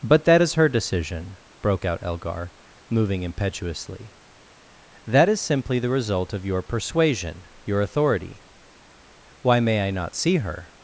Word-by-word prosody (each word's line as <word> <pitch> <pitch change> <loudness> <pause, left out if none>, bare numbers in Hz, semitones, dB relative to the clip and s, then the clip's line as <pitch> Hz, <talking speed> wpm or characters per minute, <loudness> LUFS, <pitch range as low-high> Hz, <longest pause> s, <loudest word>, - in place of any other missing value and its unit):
"But 155 +1 +5
that 170 0 +8
is 170 -1 +2
her 160 -1 +6
decision," 95 - -3 0.2
broke 95 -3 0
out 85 -2 -2
Elgar, 85 0 -7 0.4
moving 100 -5 0
impetuously. 90 -2 -7 0.9
"That 135 - +6
is 215 -1 +1
simply 130 -4 0
the 125 0 -2
result 105 -7 -1
of 100 -1 -6
your 95 -1 -2
persuasion, 115 - -1 0.2
your 100 0 0
authority. 145 +9 -1 1.0
Why 125 -1 +5
may 110 -4 +1
I - - -2
not 90 -3 -6
see 180 +2 +2
her?" 100 - -7
105 Hz, 145 wpm, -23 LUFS, 90-135 Hz, 1.0 s, that